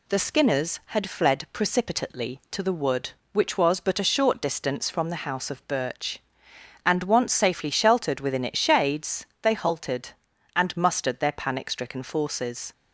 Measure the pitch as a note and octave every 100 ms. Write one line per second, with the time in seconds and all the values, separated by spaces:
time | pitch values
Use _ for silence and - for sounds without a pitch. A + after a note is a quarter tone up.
0 | _ G3 - D4+ C#4 C#3 E3 - - A3
1 | G3+ - D#3 C3+ - - G#3 - - -
2 | - B2 A#2 C3 _ - F#3 E3+ C#3 B2+
3 | - - _ - - - E3+ F#3 - F#3
4 | G3 - C4+ - C#3+ - C#3 C#3 - -
5 | D#3+ E3+ D3 C3 - C3+ - C#3 B2+ -
6 | - - _ _ - - - - F3+ F3+
7 | F3+ A3+ B3+ - F#3+ F3 D3 - A3 A#3+
8 | - C#3 C#3 C3 B2+ - - D4 C#3+ D3+
9 | - - - _ A3 A3 E3+ E3 - B2
10 | - - _ _ _ F3 F3+ - F3 -
11 | - - D3 - C3+ C3 - - A#2+ C3
12 | - D#3+ D3 - B2 A#2+ - _ _